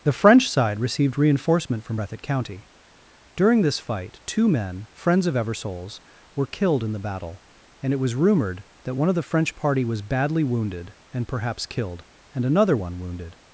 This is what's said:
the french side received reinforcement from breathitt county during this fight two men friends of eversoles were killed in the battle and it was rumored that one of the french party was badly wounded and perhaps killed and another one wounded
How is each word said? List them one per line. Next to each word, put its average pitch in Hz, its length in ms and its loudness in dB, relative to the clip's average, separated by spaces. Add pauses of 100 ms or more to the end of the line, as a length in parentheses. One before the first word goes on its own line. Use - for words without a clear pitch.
the 147 80 2
french 240 380 8
side 107 300 0
received 131 400 -2
reinforcement 147 640 2
from 110 160 -4
breathitt 107 260 -6
county 117 480 -6 (640)
during 214 280 4
this 147 160 0
fight 95 480 -8
two 226 200 2
men 101 460 0
friends 175 320 2
of 160 80 0
eversoles 104 680 -6 (340)
were 139 100 0
killed 156 380 0
in 107 80 -4
the 104 80 -6
battle 92 420 -8 (400)
and 135 100 0
it 135 80 0
was 127 140 0
rumored 131 500 2 (200)
that 127 120 -6
one 151 140 2
of 185 60 0
the 170 120 -4
french 160 280 0
party 135 280 0
was 113 200 -2
badly 143 400 0
wounded 104 500 -2 (180)
and 123 160 -4
perhaps 117 380 -6
killed 90 380 -8 (320)
and 123 100 -2
another 170 320 4
one 90 240 -4
wounded 90 380 -10 (160)